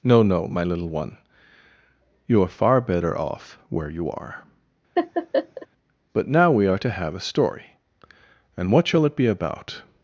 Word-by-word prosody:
No, 120 -2 +7
no, 90 -5 +1
my 90 - -3
little 85 -1 -3
one! 75 -1 -7 1.1
you 110 -4 +4
are 90 - +2
far 130 +7 +3
better 85 -8 -1
off - - -7
where 80 -3 -5
you 80 0 -6
are. - - -11 1.7
But - - 0
now 170 +1 +6
we 100 -9 +4
are 95 0 +2
to 125 +5 -3
have 90 -9 -5
a - - -10
story, - - -1 0.9
and 90 +2 -2
what 170 +7 +5
shall 160 -2 +4
it 150 0 -1
be 130 -5 +2
about?" 90 - -4
95 Hz, 160 wpm, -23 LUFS, 85-125 Hz, 1.7 s, No